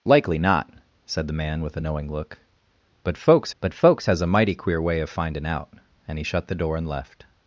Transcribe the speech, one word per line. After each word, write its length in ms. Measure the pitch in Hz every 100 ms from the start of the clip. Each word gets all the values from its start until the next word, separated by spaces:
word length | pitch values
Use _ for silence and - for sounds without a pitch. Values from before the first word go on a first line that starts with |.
"Likely 340 | - 143 95 80
not!" 300 | 92 85 - - _ _
said 220 | - - 76
the 60 |
man, 280 | 78 78 78
with 160 | 78 80
a 40 |
knowing 300 | 80 76 73
look, 280 | 76 76 - _ _ _ _ _ _
"but 140 | - 101
folks 340 | - 160 - -
but 140 | 95
folks 320 | - 165 170
has 160 | - 87
a 60 | 85
mighty 280 | 101 107
queer 280 | 87 - 82
way 180 | 85 82
of 80 | 78
findin' 380 | - 82 73 78
out," 240 | 78 - - _ _ -
and 120 | 78
he 60 |
shut 220 | 78 90 -
the 60 |
door 220 | 87 80 80
and 100 | 82
left. 380 | 71 - _ - _